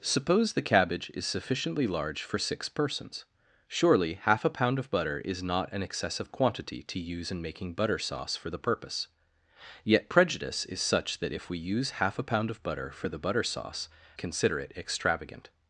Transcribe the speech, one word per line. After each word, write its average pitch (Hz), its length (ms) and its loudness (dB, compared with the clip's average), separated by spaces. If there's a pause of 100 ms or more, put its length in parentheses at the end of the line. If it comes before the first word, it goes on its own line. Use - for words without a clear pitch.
Suppose 190 500 2
the 165 100 0
cabbage 90 500 4
is - 140 -4
sufficiently 139 580 -2
large 78 380 -2
for - 160 -2
six - 300 -4
persons, - 560 -4 (420)
surely 98 480 6
half 107 280 4
a - 60 2
pound 127 300 2
of - 100 -8
butter 78 300 0
is 92 240 -4
not 90 280 0
an 98 120 -2
excessive - 480 -6
quantity - 500 -2
to - 180 -6
use 85 300 -6
in 92 100 -4
making 82 340 -6
butter 101 260 2
sauce - 360 -4
for - 140 -10
the 82 80 -6
purpose. - 520 -2 (760)
Yet 107 260 4
prejudice - 560 2
is - 160 -6
such - 380 0
that 82 120 -2
if 78 200 -8
we 90 80 -2
use 101 420 -2
half 95 160 0
a - 60 -4
pound 110 260 0
of 113 140 -10
butter 69 260 -4
for - 200 -6
the 78 100 -8
butter 101 240 0
sauce, - 460 -6 (240)
consider 87 460 0
it 67 160 -8
extravagant. - 720 -2 (200)